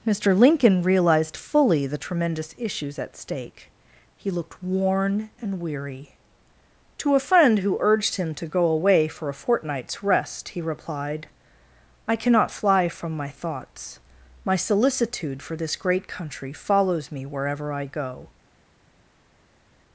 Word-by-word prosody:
Mister 210 -3 +2
Lincoln 235 - +6
realized 170 -4 +3
fully 245 - +3
the 140 +2 -4
tremendous 165 -2 -4
issues 150 -11 -5
at - - -7
stake. - - -10 0.5
He 195 - -4
looked 170 -1 -7
worn 190 +3 0
and 195 -5 -5
weary. 140 -4 -8 0.8
To 285 -2 +1
a 275 - +6
friend 275 - +6
who 195 0 0
urged 215 0 +3
him 175 -5 -3
to 165 +3 -7
go 175 +2 +1
away 160 0 +4
for 155 -1 -7
a - - -4
fortnight's 145 - -3
rest, 200 -2 0
he 175 - -6
replied, 155 -1 -6 0.8
"I 225 - +2
cannot 225 0 +4
fly 195 -4 +2
from 165 -1 -7
my 145 -2 -5
thoughts. 130 - -9 0.4
My 190 - +1
solicitude 210 - 0
for 165 - -7
this 160 -1 -3
great 185 0 -1
country 145 -5 -9
follows 180 -2 0
me 135 -2 -8
wherever 145 +1 -4
I 140 -1 -4
go. 135 -2 -8
170 Hz, 140 wpm, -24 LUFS, 150-200 Hz, 0.8 s, Lincoln